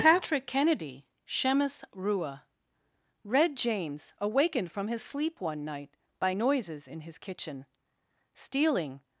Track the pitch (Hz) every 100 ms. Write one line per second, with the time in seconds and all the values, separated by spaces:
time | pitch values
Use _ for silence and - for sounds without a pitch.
0 | 311 359 - 285 - 262 302 254 151 131
1 | - _ - - 262 277 285 - - 190
2 | 190 202 151 139 _ _ _ _ _ _
3 | _ _ 202 254 330 269 240 208 160 143
4 | - _ 208 233 330 247 175 - 202 226
5 | - 277 311 - 175 151 151 143 143 _
6 | _ _ 185 190 240 277 175 151 135 160
7 | 156 160 - 185 - 139 135 _ _ _
8 | _ _ _ - - 269 320 233 147 135
9 | _ _